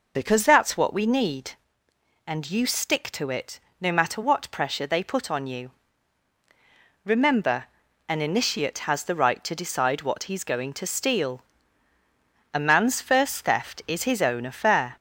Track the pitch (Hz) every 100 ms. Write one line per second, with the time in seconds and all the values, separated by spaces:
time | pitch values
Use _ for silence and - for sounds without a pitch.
0 | _ 135 - 214 214 285 - - 151 190
1 | 220 262 202 135 - - _ _ _ _
2 | _ _ - 156 143 208 247 - - 311
3 | - - 139 127 - - _ _ 185 170
4 | 165 - 240 285 - - 143 - 143 165
5 | 190 262 - 151 135 127 127 _ _ _
6 | _ _ _ _ _ _ _ _ _ _
7 | 190 226 294 247 139 123 - _ _ _
8 | - 156 151 202 - - 143 - - 147
9 | - 170 127 - - 160 175 - 127 147
10 | 139 - - 190 - 123 135 139 180 -
11 | 269 233 139 127 _ _ _ _ _ _
12 | _ _ _ _ _ 147 151 156 233 -
13 | - 262 277 - - 113 - - - 170
14 | - 233 139 120 123 - 220 185 123 -